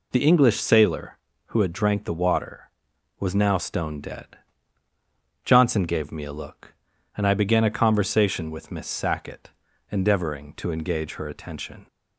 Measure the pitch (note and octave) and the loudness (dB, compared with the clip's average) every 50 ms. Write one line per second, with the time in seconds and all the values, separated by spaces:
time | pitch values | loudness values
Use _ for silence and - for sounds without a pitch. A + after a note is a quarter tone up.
0 | _ _ - B2 C#3 D3+ F3 D#3+ C#3 A#2+ G2+ - - - A#2+ A2 G#2+ F#2 D#2+ C#2+ | _ _ -2 2 4 4 6 6 6 4 4 2 0 4 6 6 6 4 2 -4
1 | - - - _ _ _ _ _ _ _ - A#2 G2+ F2 F2 - G#2+ G#2 G#2 G2+ | -8 -14 -18 _ _ _ _ _ _ _ 0 0 0 0 0 0 2 2 2 0
2 | - - E2+ E2 F2+ F2+ E2+ D#2 - - - - - _ _ _ _ _ _ _ | -2 -6 -4 0 2 2 2 0 -2 -6 -16 -18 -20 _ _ _ _ _ _ _
3 | _ _ _ _ G2+ F#2 F2+ G2+ G#2 G2+ G2 F2+ - - - F#2+ E2 D#2 D2+ D2 | _ _ _ _ -4 0 2 2 2 2 2 0 -2 -4 -4 -4 -4 -4 -6 -8
4 | D2 - - - - _ - - _ _ _ _ _ _ _ _ _ _ _ _ | -8 -10 -12 -12 -14 _ -20 -20 _ _ _ _ _ _ _ _ _ _ _ _
5 | _ _ _ _ _ _ _ _ _ - B2+ B2 B2+ A2 - G#2+ F2+ E2 E2+ D#2+ | _ _ _ _ _ _ _ _ _ 4 6 6 6 4 2 -2 0 0 -2 -4
6 | D2+ D2 E2 D#2 D2 D2 D2 D2+ D2+ - - _ - - _ _ _ _ _ _ | -4 -6 -8 -8 -8 -8 -8 -8 -10 -12 -14 _ -20 -20 _ _ _ _ _ _
7 | _ _ _ - G2+ G2+ G2+ G2 G#2 G2 A2+ A2+ A2 A2 A2 - A2+ A2 A2 G#2 | _ _ _ -2 0 0 2 2 2 2 2 2 2 2 0 2 2 2 2 2
8 | G2 - - A2 G#2 F#2+ - - E2+ D#2 D#2 D#2+ - - F2+ E2+ D#2+ - - - | 0 0 2 2 2 2 0 -4 -6 -6 -8 -10 -10 -8 -10 -10 -8 -10 -8 -6
9 | - F2+ D#2+ E2 - - - - _ - _ _ _ _ _ _ _ _ - G2 | -2 -4 -4 -4 -6 -14 -16 -16 _ -20 _ _ _ _ _ _ _ _ -4 0
10 | F#2 G#2 G#2 F#2 F2+ D#2 D2 C#2+ D2 D2 - - - F2+ D#2+ D#2+ D#2 F2+ E2+ D#2 | 2 2 2 0 0 -4 -6 -8 -12 -16 -14 -8 -6 -4 -4 -4 -4 -4 -4 -4
11 | D#2 D#2 - - D#2 D2+ D2 - - - E2 D2+ - - - G2 G2+ _ _ _ | -4 -6 -8 -10 -10 -10 -10 -12 -12 -12 -10 -10 -12 -14 -14 -20 -20 _ _ _
12 | _ _ _ | _ _ _